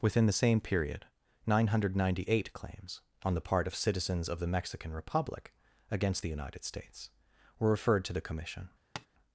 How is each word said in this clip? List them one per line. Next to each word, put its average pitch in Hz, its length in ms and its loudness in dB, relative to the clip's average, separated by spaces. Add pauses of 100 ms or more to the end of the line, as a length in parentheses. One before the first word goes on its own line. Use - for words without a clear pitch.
Within 113 240 4
the 104 80 6
same 117 260 4
period 80 460 -2 (400)
nine 110 220 4
hundred 101 280 2
ninety 92 320 2
eight 110 280 0
claims - 480 -14 (220)
on 92 120 2
the 87 60 0
part 90 260 2
of - 80 -6
citizens 90 540 -2
of 82 100 -4
the 87 80 -2
Mexican 87 460 -4
Republic - 600 -4 (380)
against 98 320 0
the 85 80 -6
United 73 340 -8
States - 460 -12 (480)
were 110 140 2
referred 104 340 4
to - 80 -6
the 82 80 -2
commission. 80 480 -8 (640)